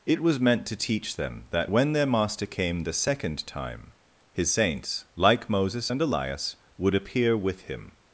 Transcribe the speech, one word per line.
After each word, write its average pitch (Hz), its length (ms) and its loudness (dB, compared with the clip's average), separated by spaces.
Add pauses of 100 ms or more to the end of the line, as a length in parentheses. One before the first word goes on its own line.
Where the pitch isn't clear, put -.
It 156 160 2
was 156 180 2
meant 120 280 4
to 110 80 -4
teach 107 400 -2
them 58 360 -6
that 85 200 0
when 127 220 4
their 147 140 2
Master 110 400 0
came 87 380 -2
the 80 100 -2
second 95 520 -2
time, 60 460 -10 (400)
His 87 220 0
saints, 85 540 -2 (100)
like 104 340 4
Moses 101 420 -2
and 127 120 -2
Elias, 71 560 -2 (200)
would 92 180 2
appear 113 420 2
with 95 260 -2
Him. 60 300 -12 (200)